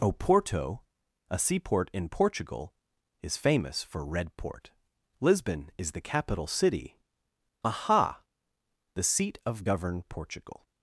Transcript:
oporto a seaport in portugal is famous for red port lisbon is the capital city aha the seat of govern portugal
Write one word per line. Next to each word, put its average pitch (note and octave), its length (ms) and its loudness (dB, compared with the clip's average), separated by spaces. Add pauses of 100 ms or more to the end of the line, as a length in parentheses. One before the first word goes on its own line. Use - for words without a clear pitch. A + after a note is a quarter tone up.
oporto G2+ 760 2 (500)
a F2+ 80 -2
seaport A2 560 2
in F2 160 -4
portugal D#2 640 0 (480)
is - 160 -6
famous A2 460 0
for - 200 -8
red E2 320 -4
port - 360 -10 (480)
lisbon G#2 580 0
is E2 140 -6
the E2+ 100 -8
capital - 460 -2
city - 500 0 (680)
aha B2 600 2 (720)
the F2+ 80 -2
seat - 420 0
of A2 180 -4
govern F2+ 420 0
portugal - 680 -12 (140)